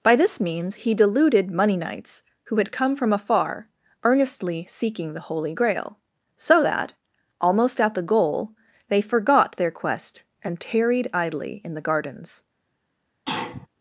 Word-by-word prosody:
By 230 +2 +8
this 380 - +2
means 175 0 -3
he 225 0 -1
deluded 215 -1 +4
money 195 +2 +2
knights 165 -2 -7 0.2
who 220 - -4
had 210 0 +1
come 265 +1 0
from 245 -6 +1
afar 205 +2 0 0.4
earnestly 230 -9 +1
seeking 185 -9 -5
the - - -9
Holy 160 -1 -5
Grail, 240 +7 -1 0.4
so 320 0 +5
that, - - -1 0.5
almost 230 +8 +3
at 215 0 +2
the 185 - -2
goal, 215 +1 +1 0.4
they 200 0 +3
forgot 235 +6 +3
their 175 -2 0
quest - - -4 0.2
and 175 -5 -7
tarried 240 +2 0
idly 170 +2 -3
in 165 -2 -9
the 155 - -8
gardens. 155 -4 -4
210 Hz, 145 wpm, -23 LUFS, 170-240 Hz, 0.5 s, By